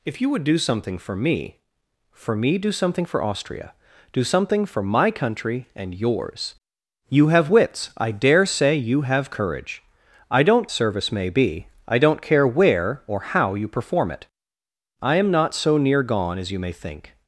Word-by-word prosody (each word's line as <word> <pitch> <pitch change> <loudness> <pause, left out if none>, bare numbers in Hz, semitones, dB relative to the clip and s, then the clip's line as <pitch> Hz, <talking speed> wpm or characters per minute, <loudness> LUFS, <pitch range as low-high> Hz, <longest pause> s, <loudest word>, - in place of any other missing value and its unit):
"If - - -8
you 260 +2 0
would 275 - -2
do 155 +3 +3
something 110 - -3
for - - -9
me - - -3 0.5
for 115 - -6
me 135 - 0
do 210 +1 -1
something 185 -2 -1
for 170 - -3
Austria, 100 -1 -7 0.4
do 130 - 0
something 200 - +1
for 110 - -5
my 115 - +3
country 115 - -5
and 95 -2 -10
yours! 115 +4 -4 0.5
You 145 +2 +5
have 170 +1 +4
wits; 230 +4 +3
I 115 0 -2
dare 135 - +5
say 150 -6 +2
you 130 +2 0
have 135 0 -1
courage. - - -6 0.5
I - - +5
don't 225 +1 +4
service 105 -4 -1
may 95 -4 -3
be; 100 -5 0 0.2
I 115 +1 +2
don't 155 +1 +3
care 145 -3 +4
where 140 -2 +2
or 105 -2 -5
how 95 -1 0
you 105 +2 -4
perform - - -2
it. - - -12 0.7
I 140 +8 +1
am 200 +1 +3
not 160 -2 +2
so 155 -2 +2
near 140 -1 +3
gone 95 -8 -3
as 95 0 -7
you 100 - -5
may 90 -1 -6
think. 75 -1 -14
135 Hz, 185 wpm, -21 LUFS, 105-170 Hz, 0.7 s, You